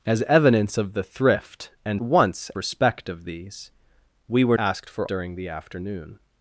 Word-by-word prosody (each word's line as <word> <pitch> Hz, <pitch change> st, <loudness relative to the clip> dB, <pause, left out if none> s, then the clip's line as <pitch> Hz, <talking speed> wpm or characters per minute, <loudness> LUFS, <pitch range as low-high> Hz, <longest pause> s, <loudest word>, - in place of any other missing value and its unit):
As 115 Hz, +2 st, 0 dB
evidence 120 Hz, -9 st, +4 dB
of 100 Hz, -3 st, -4 dB
the 100 Hz, -2 st, -3 dB
thrift -, -, -1 dB, 0.2 s
and 105 Hz, 0 st, -3 dB
once 120 Hz, -, +2 dB
respect -, -, -1 dB
of 85 Hz, -2 st, -10 dB
these, 90 Hz, +4 st, -13 dB, 0.6 s
we 125 Hz, +2 st, +4 dB
were 120 Hz, -1 st, +3 dB
asked 100 Hz, -4 st, -3 dB
for -, -, -6 dB
during 90 Hz, -2 st, -6 dB
the 90 Hz, 0 st, -9 dB
afternoon." 90 Hz, +2 st, -11 dB
100 Hz, 160 wpm, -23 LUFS, 90-115 Hz, 0.6 s, evidence